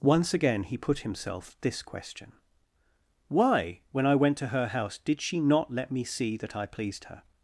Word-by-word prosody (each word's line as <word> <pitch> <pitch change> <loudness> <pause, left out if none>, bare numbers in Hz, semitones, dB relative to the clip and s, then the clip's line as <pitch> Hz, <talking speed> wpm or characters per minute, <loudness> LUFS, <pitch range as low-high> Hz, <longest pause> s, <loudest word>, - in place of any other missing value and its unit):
Once 165 +6 +5
again 135 - +3
he 125 - -6
put 145 +4 -1
himself 105 -8 -8
this - - -2
question: - - -13 0.9
"Why, 85 +1 +3
when 135 0 +1
I 140 0 +7
went 145 +1 +4
to 135 -3 -4
her 125 -2 0
house, 105 0 -4
did 150 -1 -1
she 175 +2 -1
not 150 -2 +4
let 130 +2 -4
me 125 -2 -2
see 115 -3 -3
that - - -9
I 105 0 -3
pleased 100 -2 -7
her? - - -17
130 Hz, 195 wpm, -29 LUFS, 110-145 Hz, 0.9 s, I